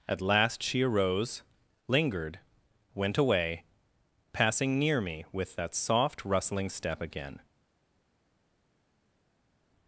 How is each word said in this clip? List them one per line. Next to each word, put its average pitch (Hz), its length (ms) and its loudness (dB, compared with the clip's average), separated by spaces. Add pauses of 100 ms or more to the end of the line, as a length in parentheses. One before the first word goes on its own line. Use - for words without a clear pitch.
At 95 140 -2
last 104 420 2
she - 180 0
arose, 104 600 2 (440)
lingered, 101 520 0 (560)
went 98 220 0
away, 90 460 2 (720)
passing 131 460 2
near 147 220 2
me 82 300 -6
with 95 240 -4
that 85 200 -6
soft, 123 500 0
rustling 98 440 0
step - 340 -6
again. 71 400 -10 (2500)